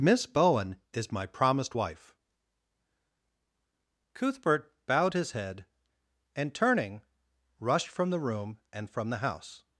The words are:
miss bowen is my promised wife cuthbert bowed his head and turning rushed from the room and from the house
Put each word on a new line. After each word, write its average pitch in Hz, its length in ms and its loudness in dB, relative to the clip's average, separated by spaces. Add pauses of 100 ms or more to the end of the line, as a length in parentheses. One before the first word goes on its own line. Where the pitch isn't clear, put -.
miss 208 240 4
bowen 123 520 2 (160)
is 113 180 -6
my 98 160 -4
promised 131 480 0
wife 92 420 -6 (2000)
cuthbert 175 640 0 (100)
bowed 170 300 2
his 175 180 -2
head 95 320 -8 (720)
and 143 180 -4
turning 135 460 0 (600)
rushed 127 280 0
from 180 220 -2
the 175 100 -2
room 107 400 -6 (140)
and 107 160 -8
from 113 180 -4
the 120 160 -4
house - 400 -8 (160)